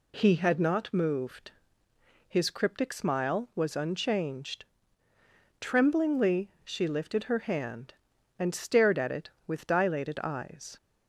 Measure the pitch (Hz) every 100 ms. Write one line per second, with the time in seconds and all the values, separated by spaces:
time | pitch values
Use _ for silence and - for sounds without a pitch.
0 | _ - 214 165 180 165 160 190 - 190
1 | 160 143 127 - - _ _ _ _ _
2 | _ _ _ 180 165 - 202 - 262 -
3 | 180 135 131 180 240 - 160 147 156 185
4 | - 208 156 131 143 - - _ _ _
5 | _ _ _ _ _ _ - 254 277 320
6 | 320 277 202 180 202 _ - - 170 147
7 | 151 214 - 233 226 165 120 117 131 _
8 | _ _ _ _ 180 - - 240 214 160
9 | 127 139 - _ - 160 - 175 190 151
10 | 143 151 156 139 - 147 - - _ _